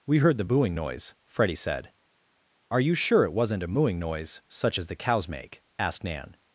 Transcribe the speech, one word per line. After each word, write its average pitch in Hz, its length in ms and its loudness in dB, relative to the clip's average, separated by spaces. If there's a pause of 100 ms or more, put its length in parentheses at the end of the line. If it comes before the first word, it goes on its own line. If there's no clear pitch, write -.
"We 147 120 4
heard 151 200 6
the 101 80 -2
booing 98 340 2
noise," 65 380 -6 (120)
Freddie 92 300 0
said. - 360 -4 (760)
"Are 123 100 2
you 151 140 2
sure 165 300 4
it 82 100 0
wasn't 104 300 0
a 85 40 -4
mooing 107 320 0
noise, 80 480 -6
such - 320 -2
as 85 100 -6
the 90 80 -8
cows 107 320 -2
make?" 67 340 -14 (160)
asked 95 260 -4
Nan. 71 320 -8 (180)